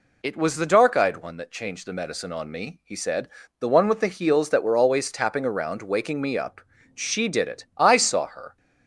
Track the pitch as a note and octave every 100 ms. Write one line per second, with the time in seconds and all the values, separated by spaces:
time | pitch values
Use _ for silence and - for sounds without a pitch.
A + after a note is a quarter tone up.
0 | _ _ C#3 D3 D#3+ D3+ D#3+ G3+ A#3+ D3
1 | F#2+ E2+ E2+ E2 - - G#2+ F2+ - F#2
2 | E2 D#2 F#2 E2 D#2 D#2+ A#2 F3 _ G2
3 | - E2+ - - - _ B2 C#3+ G#3 A3
4 | G3+ - E3 D3 D3+ C#3 A2 A#2 B2+ C3+
5 | - - A2+ C#3+ C3 G2 D#2+ G#2 G#2 G2+
6 | C3+ D3 C#3 A2 C2 - _ _ _ -
7 | - G#3+ A3+ A#2+ D2+ - - - F3 G3
8 | - F2+ C#2+ - - _ _ _